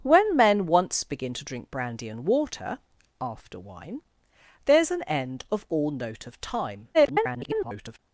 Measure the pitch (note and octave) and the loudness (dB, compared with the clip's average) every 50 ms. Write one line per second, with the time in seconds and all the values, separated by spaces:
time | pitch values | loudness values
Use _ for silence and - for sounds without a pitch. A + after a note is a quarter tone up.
0 | - C4 D#4 F#4 G#4+ G#4+ F4+ C#4 A#3 G#3 G#3 G#3 F#3+ E3 E3 F3 F#3 - - - | 6 6 6 6 6 4 4 6 6 6 6 4 2 4 4 4 4 2 -4 -6
1 | - _ C#3+ B2+ C3 B2 B2 - - - C3+ A#2+ - _ - C3+ B2 A#2+ A#2 A2 | -6 _ -6 -6 -6 -6 -6 -8 -10 -10 -10 -10 -10 _ -6 -6 -6 -6 -6 -8
2 | A#2 A2 A2 A#2 B2+ F3 A#3+ C#4+ D4+ - - - F#2 - A#3 - _ _ _ _ | -10 -10 -10 -4 0 2 2 2 2 -2 -6 -10 -8 -8 -8 -10 _ _ _ _
3 | _ _ _ _ B2+ B2 A2 - _ - - F#2 F#2 G2+ F#2 E2+ - C#3+ A3 D4+ | _ _ _ _ -8 -8 -8 -10 _ -16 -16 -14 -14 -16 -16 -16 -14 -12 -14 -14
4 | _ _ _ _ _ _ _ _ _ _ _ _ _ - C#4+ D#4+ E4 - F4+ F4 | _ _ _ _ _ _ _ _ _ _ _ _ _ 4 4 4 4 2 -4 -6
5 | - - D#3 C#3+ C3 B2+ C3 B2+ - _ G#3+ G#3 - _ F3 D#3 D3 D3+ D3 B2+ | -4 -2 -2 -2 -2 -4 -8 -12 -6 _ -6 -6 -4 _ -2 0 0 0 -2 -4
6 | A#2+ A2+ A2 - - B2 - _ - - - A#3 F3 A2+ G2+ G2+ A2+ _ _ D#4+ | -8 -8 -10 -12 -14 -18 -14 _ -12 -6 -4 -4 -4 -4 -8 -12 -16 _ _ 4
7 | D4 - C#4 G4+ A4+ G#4+ B3 A#3 - - A4 A4 F#4 - - - _ - - - | 4 4 4 -2 -2 -2 -4 -6 -6 -4 -4 -4 -4 -6 -10 -12 _ -16 -18 -18
8 | _ _ | _ _